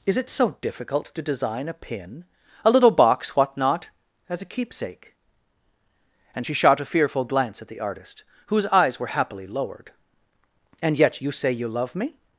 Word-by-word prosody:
Is 195 - +3
it 255 0 -2
so 250 -6 +3
difficult 140 +4 -5
to 160 - -6
design 140 -2 -2
a 165 - -8
pin, 125 - -12 0.4
a 220 - +8
little 245 -1 +7
box - - +4
what 135 0 +2
not, 135 +4 -1 0.4
as 175 +1 -2
a 195 - -10
keepsake?" 240 - -5 1.2
and 125 -1 -3
she 150 - -2
shot 140 0 +5
a 145 - -6
fearful 140 -4 0
glance 130 -4 -1
at - - -15
the - - -14
artist, - - -8 0.2
whose 210 -1 0
eyes 180 -11 +4
were 125 - -6
happily 95 -2 -3
lowered. 100 - -8 0.9
"And 160 -2 0
yet 150 -3 +3
you 140 +1 -4
say 130 - +3
you 120 -1 -5
love 120 +5 -5
me?" 275 - -6
145 Hz, 180 wpm, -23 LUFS, 125-185 Hz, 1.2 s, a